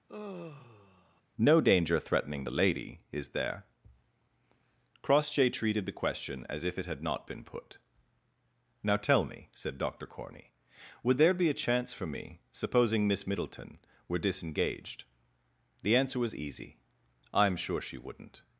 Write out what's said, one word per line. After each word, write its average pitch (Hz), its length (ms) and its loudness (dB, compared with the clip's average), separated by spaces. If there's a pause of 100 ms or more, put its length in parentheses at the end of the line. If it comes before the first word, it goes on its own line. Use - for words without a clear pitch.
(1400)
"No 147 220 8
danger 87 380 4
threatening 71 460 0
the 60 80 -6
lady, 71 500 0 (100)
is 73 180 -6
there?" 67 380 -6 (1300)
Crossjay 139 500 2
treated 107 360 0
the 98 120 -10
question 69 480 -4
as 73 160 -6
if 87 160 -2
it 87 100 -4
had 78 140 -6
not 76 240 -2
been 57 200 -10
put. - 340 -14 (1040)
"Now, 104 140 2
tell 107 280 2
me," - 300 -12
said 71 220 -8
Doctor 69 300 -4
Corney, - 440 -14 (540)
"would 127 140 4
there 165 140 8
be 180 160 2
a - 120 -2
chance 123 320 0
for 92 140 -6
me, 71 340 -8 (100)
supposing 110 560 2
Miss 101 200 0
Middleton - 520 -4 (300)
were 87 100 0
disengaged?" 80 840 -2 (800)
The 107 120 4
answer 131 240 2
was 120 160 -2
easy. - 460 -10 (520)
"I'm 98 220 4
sure 85 260 -2
she - 160 -10
wouldn't." - 460 -14 (180)